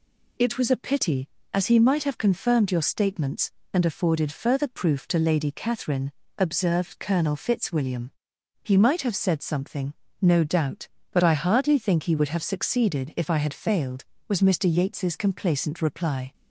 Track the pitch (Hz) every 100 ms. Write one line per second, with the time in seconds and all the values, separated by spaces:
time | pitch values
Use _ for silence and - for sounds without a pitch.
0 | _ _ _ _ 240 - 247 254 - 277
1 | - 135 135 - _ 202 185 233 233 294
2 | 285 - 208 180 - 240 202 175 - -
3 | 202 190 135 - - - - - 165 -
4 | 170 160 151 - 233 269 277 - 170 139
5 | - 165 160 156 147 - 233 233 - 135
6 | 135 - - - 175 - 180 175 180 -
7 | - 185 156 147 - 226 - 160 131 123
8 | 120 _ _ _ _ _ - 196 226 339
9 | 254 202 - 156 - 143 139 143 139 -
10 | - _ 175 175 156 175 139 - - -
11 | - 185 175 151 175 226 285 294 - 165
12 | 170 151 143 165 - 185 - 247 220 143
13 | 135 - 175 156 147 - - 202 131 127
14 | - - - 196 190 185 180 165 185 -
15 | 180 - 196 185 185 147 151 156 156 -
16 | 165 135 131 _ _